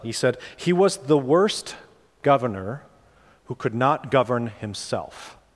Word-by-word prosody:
He 115 Hz, -, -7 dB
said, 125 Hz, +2 st, 0 dB, 0.2 s
he 175 Hz, -, +1 dB
was 190 Hz, +1 st, +4 dB
the 155 Hz, -5 st, +3 dB
worst 165 Hz, +10 st, +2 dB, 0.5 s
governor 125 Hz, -4 st, 0 dB, 0.6 s
who -, -, -10 dB
could -, -, -5 dB
not 135 Hz, +2 st, +1 dB
govern 125 Hz, -3 st, +2 dB
himself. 105 Hz, -3 st, -9 dB
130 Hz, 130 wpm, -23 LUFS, 120-155 Hz, 0.6 s, was